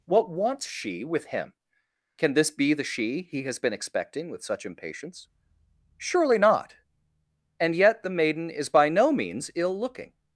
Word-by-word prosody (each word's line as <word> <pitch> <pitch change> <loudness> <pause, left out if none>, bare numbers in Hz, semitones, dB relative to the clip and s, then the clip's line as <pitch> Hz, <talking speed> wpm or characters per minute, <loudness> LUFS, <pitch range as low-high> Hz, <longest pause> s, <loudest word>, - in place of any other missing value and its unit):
What 210 +5 +3
wants 200 +11 -2
she - - -7
with - - -3
him? - - -7 0.6
Can 160 -4 +1
this 155 +1 +4
be 145 0 +2
the 145 -2 -3
she 125 +7 -3
he 150 -7 -7
has 130 -3 -6
been - - -1
expecting - - -6
with - - -12
such - - -6
impatience? 150 - -12 0.7
Surely 315 -10 +3
not! 210 0 +4 0.8
And 165 0 +1
yet 210 +4 +5
the 185 - -4
maiden 165 -1 0
is 150 -3 -6
by 150 0 +6
no 230 - +5
means 270 - -3
ill 180 +3 -1
looking. 255 +2 -8
170 Hz, 170 wpm, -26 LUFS, 150-210 Hz, 0.8 s, by